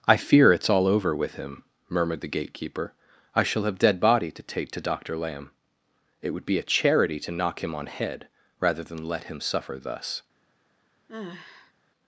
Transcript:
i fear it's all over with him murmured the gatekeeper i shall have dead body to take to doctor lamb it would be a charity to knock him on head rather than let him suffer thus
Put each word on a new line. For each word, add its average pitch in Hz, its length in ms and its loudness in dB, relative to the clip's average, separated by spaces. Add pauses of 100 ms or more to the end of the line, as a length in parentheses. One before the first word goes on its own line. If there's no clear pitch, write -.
i 110 100 8
fear 139 340 8
it's - 180 2
all 95 180 4
over 95 280 2
with 73 200 -4
him 69 280 -10 (240)
murmured 85 340 -2
the 78 60 -8
gatekeeper 80 680 -6 (420)
i 110 80 4
shall 113 200 -2
have 101 160 -2
dead 101 200 4
body 107 320 2
to - 120 -16
take - 280 -6
to - 100 -8
doctor 82 360 -6
lamb 76 340 -8 (720)
it 87 100 -4
would 80 140 -6
be 98 140 0
a 80 40 -4
charity 107 580 2
to - 100 -8
knock 87 320 -2
him 85 120 -6
on 73 120 -8
head 78 400 -8 (340)
rather 85 220 0
than 80 240 -10
let 82 180 -6
him 73 160 -10
suffer 69 400 -6
thus - 440 -10 (1900)